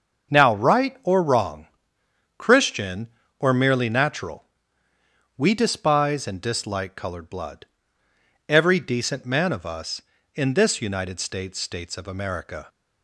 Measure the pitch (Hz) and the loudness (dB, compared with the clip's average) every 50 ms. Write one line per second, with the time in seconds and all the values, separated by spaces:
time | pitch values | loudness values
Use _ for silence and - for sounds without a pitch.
0 | _ _ _ _ _ _ 143 147 143 127 107 98 113 143 196 247 269 262 - - | _ _ _ _ _ _ 6 6 6 6 6 4 4 4 4 4 2 -2 -6 -6
1 | _ 180 185 190 175 147 131 117 101 85 76 76 78 _ _ _ _ _ _ _ | _ 2 2 2 4 4 4 2 2 0 -6 -14 -20 _ _ _ _ _ _ _
2 | _ _ _ _ _ _ _ _ - - 240 269 254 - - - 104 95 90 98 | _ _ _ _ _ _ _ _ 4 6 6 6 6 0 -4 -6 -6 -6 -6 -8
3 | 117 - _ _ _ _ _ _ - 135 127 123 131 135 135 123 123 113 110 127 | -10 -12 _ _ _ _ _ _ 2 2 4 4 4 4 2 2 0 0 2 0
4 | 143 151 - - - 85 73 - _ _ _ _ _ _ _ _ _ _ _ _ | 0 0 -2 -8 -10 -10 -10 -12 _ _ _ _ _ _ _ _ _ _ _ _
5 | _ _ _ _ _ _ _ - 135 185 226 214 233 - - - - 156 147 147 | _ _ _ _ _ _ _ 0 0 0 2 2 0 0 0 -2 0 2 2 4
6 | 147 147 147 143 - 113 95 90 - 117 117 - - 110 101 98 95 92 _ - | 2 0 -2 -4 -6 -8 -8 -6 -6 -6 -6 -4 -6 -4 -4 -4 -4 -6 _ -10
7 | - 95 87 87 82 _ - 92 82 73 - _ - _ _ _ _ _ _ _ | -10 -8 -8 -10 -12 _ -10 -10 -10 -10 -12 _ -20 _ _ _ _ _ _ _
8 | _ _ _ _ _ _ _ _ _ - 151 156 160 180 185 185 120 - 123 120 | _ _ _ _ _ _ _ _ _ 2 2 4 4 4 2 0 0 -2 -4 -2
9 | 117 - - - - 123 127 143 175 190 139 90 82 85 82 82 80 - - - | -2 -4 -8 -8 -6 -2 -2 0 0 -2 -4 -4 -6 -8 -10 -8 -10 -12 -12 -14
10 | _ _ _ _ _ _ _ - 139 135 131 175 220 220 - - 120 101 98 95 | _ _ _ _ _ _ _ -2 -2 0 2 2 2 2 0 -4 -4 -4 -4 -4
11 | 92 92 92 85 - - - 95 95 95 - - - - - 87 85 - - - | -6 -6 -8 -10 -10 -8 -8 -8 -8 -8 -10 -12 -12 -10 -10 -12 -10 -10 -12 -12
12 | 87 98 92 95 101 98 90 82 - - 87 76 71 - _ _ _ _ _ _ | -10 -10 -10 -8 -6 -6 -6 -6 -8 -10 -14 -14 -14 -16 _ _ _ _ _ _